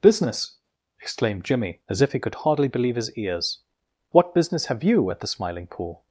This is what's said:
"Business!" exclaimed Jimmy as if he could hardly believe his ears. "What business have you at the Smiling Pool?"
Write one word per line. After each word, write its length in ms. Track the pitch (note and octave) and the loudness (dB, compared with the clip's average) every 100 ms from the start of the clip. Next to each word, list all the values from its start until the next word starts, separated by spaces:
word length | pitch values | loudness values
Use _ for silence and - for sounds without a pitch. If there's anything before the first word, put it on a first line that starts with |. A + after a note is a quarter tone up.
"Business!" 560 | G#3 A3 C#3+ - - _ _ _ _ _ | 8 6 -2 -4 -10 _ _ _ _ _
exclaimed 420 | - - A2+ G2 | -14 -2 -2 -2
Jimmy 360 | - B2+ G2 - - | -2 -2 -2 -8 -8
as 120 | G2+ | 0
if 120 | C#3 | 2
he 80 | B2+ | 0
could 140 | A2+ - | -6 -2
hardly 320 | D#3 D3 C#3 | 0 2 0
believe 280 | B2+ B2 A#2+ | 0 0 -2
his 160 | A2+ | -6
ears. 460 | - G2 F2 E2+ - _ _ _ _ _ | -6 -4 -4 -6 -8 _ _ _ _ _
"What 240 | - - | 4 4
business 320 | F3 E3 E3 - | 0 0 -4 -4
have 160 | A#2 | -2
you 280 | F3+ A#3 F#2+ | 0 2 0
at 140 | - | -4
the 60 | G#2+ | -8
Smiling 400 | - F2+ F2 F2 | -6 -6 -8 -12
Pool?" 360 | - F2 E2+ _ | -10 -10 -10 _